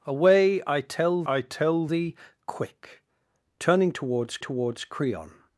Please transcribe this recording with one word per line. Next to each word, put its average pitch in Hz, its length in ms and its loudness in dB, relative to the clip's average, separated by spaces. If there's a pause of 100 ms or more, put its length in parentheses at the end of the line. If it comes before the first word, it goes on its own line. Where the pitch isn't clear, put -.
Away, 190 600 4
I 147 160 0
tell 175 440 -2
I 135 180 0
tell 160 440 0
thee, 165 300 -4 (320)
quick! - 560 -10 (560)
{Turning 185 320 4
towards 123 480 -4
towards 123 480 -6
Creon.) 87 540 -6 (180)